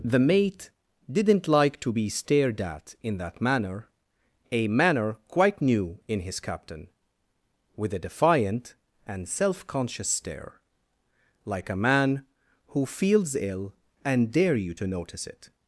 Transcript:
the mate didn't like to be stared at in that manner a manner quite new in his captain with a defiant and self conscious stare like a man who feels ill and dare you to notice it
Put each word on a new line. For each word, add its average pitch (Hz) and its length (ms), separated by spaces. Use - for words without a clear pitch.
the 123 160
mate 190 520
didn't 196 360
like 147 340
to 120 120
be 107 180
stared 135 520
at 80 420
in 107 140
that 87 240
manner 110 480
a 113 160
manner 117 480
quite 202 340
new 104 480
in 104 140
his 90 180
captain 82 500
with 104 200
a 90 40
defiant 120 760
and 95 200
self 190 380
conscious - 440
stare - 520
like 98 260
a 98 40
man 135 500
who 139 160
feels 190 500
ill 98 380
and 123 260
dare 165 240
you 90 200
to 95 160
notice 90 400
it - 220